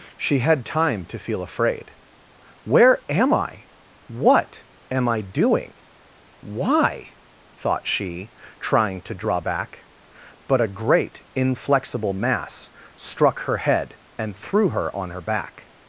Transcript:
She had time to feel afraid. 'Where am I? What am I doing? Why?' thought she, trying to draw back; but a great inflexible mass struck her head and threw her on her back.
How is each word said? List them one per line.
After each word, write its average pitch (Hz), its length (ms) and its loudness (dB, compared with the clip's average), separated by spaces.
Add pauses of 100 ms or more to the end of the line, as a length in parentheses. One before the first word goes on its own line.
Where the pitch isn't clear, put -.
(180)
She 143 220 0
had 139 260 2
time 139 400 0
to 104 140 -10
feel 101 240 -4
afraid. - 520 -2 (680)
'Where 208 440 4
am 208 240 2
I? 104 360 -2 (400)
What 147 560 2 (260)
am 131 180 2
I 113 140 0
doing? 131 540 0 (640)
Why?' 107 720 -2 (440)
thought - 300 -2
she, 92 460 -4 (280)
trying 101 440 2
to 110 120 -8
draw 95 260 -2
back; 90 500 -6 (580)
but 127 140 4
a 104 100 0
great 113 540 -2 (100)
inflexible 131 760 0
mass 101 580 -4 (240)
struck - 440 0
her 117 180 -2
head 101 400 -2 (200)
and 107 160 -4
threw 202 360 0
her 95 260 -2
on 92 140 -4
her 90 100 -8
back. - 500 -6 (180)